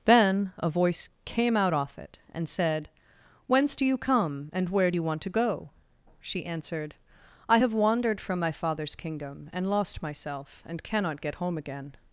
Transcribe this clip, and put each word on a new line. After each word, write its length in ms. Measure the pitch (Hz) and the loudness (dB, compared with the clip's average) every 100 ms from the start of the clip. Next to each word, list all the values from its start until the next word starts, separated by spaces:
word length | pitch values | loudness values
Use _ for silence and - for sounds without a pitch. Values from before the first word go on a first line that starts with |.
Then 480 | - 240 196 196 196 - | 8 8 8 2 -2 -2
a 120 | 165 | -2
voice 400 | 165 180 175 - _ | 2 2 0 -8 _
came 300 | - - 240 | -8 -2 2
out 180 | 220 190 | 2 2
off 260 | 151 143 - | 2 -2 -8
it, 200 | - - - | -18 -20 -14
and 160 | - 160 | -8 -4
said, 400 | - 170 156 151 _ _ _ _ _ - | 0 0 0 -6 _ _ _ _ _ 2
"Whence 280 | 254 285 | 2 4
do 100 | - | 2
you 120 | 262 262 | 0 0
come, 540 | - 254 165 139 147 | 2 2 2 -2 -4
and 160 | 185 180 | -2 0
where 220 | 196 185 | 2 2
do 60 | |
you 80 | 175 | 2
want 200 | 160 156 | -2 -4
to 80 | 185 | -2
go?" 400 | 220 240 170 160 _ _ _ _ _ | 0 0 -2 -8 _ _ _ _ _
She 240 | - 180 | -8 -8
answered, 500 | 170 165 - 160 151 - _ - - - - | -6 -8 -6 -6 -8 -12 _ -20 -20 -20 2
"I 100 | 226 | 4
have 180 | 247 | 4
wandered 460 | 220 214 233 233 208 | 4 2 4 0 -2
from 200 | - 180 | -2 -2
my 120 | 165 | -2
father's 440 | 156 165 156 151 - | -2 -4 -2 -6 -8
kingdom, 540 | 165 151 143 147 147 | -8 -8 -10 -12 -10
and 180 | 180 185 | -4 0
lost 320 | 202 196 - | 0 -2 -4
myself, 600 | 156 151 147 143 139 - - | -8 -8 -8 -8 -10 -18 -10
and 160 | 165 | -10
cannot 380 | - 220 185 147 | -4 -2 -2 -2
get 140 | 147 - | -6 -4
home 220 | 180 165 | -4 -4
again." 360 | 143 139 139 - _ | -6 -10 -10 -16 _